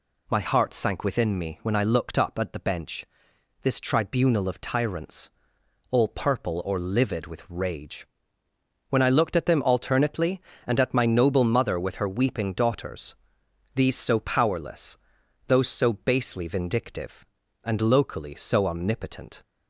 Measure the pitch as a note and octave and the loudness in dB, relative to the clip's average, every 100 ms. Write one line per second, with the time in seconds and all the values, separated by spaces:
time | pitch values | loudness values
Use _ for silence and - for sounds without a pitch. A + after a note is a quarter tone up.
0 | _ _ _ G#2+ - C3 A2 - A2 F#2+ | _ _ _ -2 2 0 0 0 -2 -2
1 | G2+ - A2 F#2+ E2 D#2+ A2+ G#2+ G#2 A#2+ | -2 0 0 0 -4 -4 -2 0 2 0
2 | - - G#2 - G#2+ - - F2+ D2+ - | 0 -2 0 -2 -6 -4 -4 -4 -6 -12
3 | - _ _ _ _ _ C3+ - - B2 | -14 _ _ _ _ _ -2 -2 0 0
4 | G2+ B2+ C3 A2 F#2 - - A#2+ A#2 F2 | 0 2 2 2 0 -4 -6 -2 -2 -4
5 | D2+ - - _ _ _ _ _ _ B2+ | -8 -10 -12 _ _ _ _ _ _ 2
6 | A2 - C#3+ C3+ - E2+ F#2+ F#2+ F2+ G2+ | 2 0 -2 -2 -2 -4 -2 -2 0 0
7 | A#2+ F2 E2 E2 - F2 F#2 D#2 D#2 - | 0 -2 -8 -14 -10 -4 -4 -4 -10 -16
8 | - _ _ _ _ _ _ _ _ C3 | -18 _ _ _ _ _ _ _ _ 2
9 | B2+ C3 E3 E3+ E3 D#3+ - B2 - C3 | 4 4 4 0 2 0 2 0 2 2
10 | D3 - E3+ F#3 - - - - B2+ B2+ | 2 0 -4 -4 -12 -16 -2 0 2 2
11 | A#2 A#2 C#3 C3+ A#2+ A#2+ A2 F2+ F#2 - | 4 4 4 4 4 4 2 0 -2 -4
12 | G2+ G2+ C3 - G2 F#2 A#2+ A2 D2+ A#1+ | -4 0 -2 0 -4 0 -2 -2 -10 -8
13 | - - _ _ _ _ _ C3 C3 - | -10 -12 _ _ _ _ _ 0 2 2
14 | - A2+ - - A2+ F2 C#2+ - - - | 0 0 0 0 0 0 -6 -10 -12 -12
15 | _ _ _ _ - C3 B2+ - A#2+ G#2+ | _ _ _ _ 0 2 2 0 0 0
16 | - B2+ - F#2+ E2 G2 F2 A#2 - - | -2 0 -2 -4 -4 -2 -2 -2 -4 -12
17 | C#2+ - _ _ _ _ A#2 G#2+ A2 C3 | -12 -14 _ _ _ _ -4 0 4 4
18 | C#3 - D2 D2 - A2 F#2+ E2+ F2+ A2+ | 2 -6 -10 -8 0 2 2 0 -2 -2
19 | - - - - _ _ | -6 -10 -14 -16 _ _